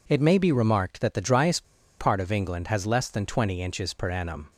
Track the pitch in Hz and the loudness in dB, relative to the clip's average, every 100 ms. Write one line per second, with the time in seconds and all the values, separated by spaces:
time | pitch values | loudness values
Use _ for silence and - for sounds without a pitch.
0 | _ 147 151 190 180 127 110 107 92 - | _ 2 4 4 4 4 4 2 0 -2
1 | 117 - 92 127 165 165 _ _ _ _ | -2 -2 2 2 2 0 _ _ _ _
2 | - 101 92 107 92 87 87 107 101 120 | 0 0 0 -2 -2 -6 -2 -2 0 -2
3 | - 110 101 - 104 90 90 - 90 - | -2 -6 -2 -2 -2 -2 -6 -6 -8 -6
4 | 92 90 85 76 73 | -4 -4 -4 -8 -12